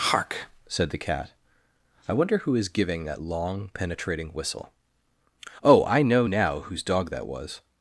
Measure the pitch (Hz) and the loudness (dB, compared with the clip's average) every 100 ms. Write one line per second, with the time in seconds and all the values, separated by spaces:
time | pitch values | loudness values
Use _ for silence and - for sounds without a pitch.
0 | - - - - - - - - 82 - | 2 2 0 -10 -12 -20 -10 -2 -2 -2
1 | - 69 69 _ _ _ _ _ _ _ | -4 -4 -6 _ _ _ _ _ _ _
2 | - 113 196 208 - 120 98 - 90 85 | -2 0 2 0 2 0 0 0 0 -2
3 | 78 - 82 85 87 98 101 - 90 85 | -6 -8 -6 -4 -2 -4 -8 -6 -6 -4
4 | - 80 80 78 78 - - _ _ _ | -4 -6 -6 -6 -6 -8 -14 _ _ _
5 | _ _ _ _ - - 143 123 - 127 | _ _ _ _ -20 2 8 8 8 2
6 | 135 123 117 101 90 73 - 80 - 92 | 4 4 2 2 0 0 -6 -8 0 0
7 | 85 65 52 65 69 - _ _ | 0 -6 -8 -10 -10 -14 _ _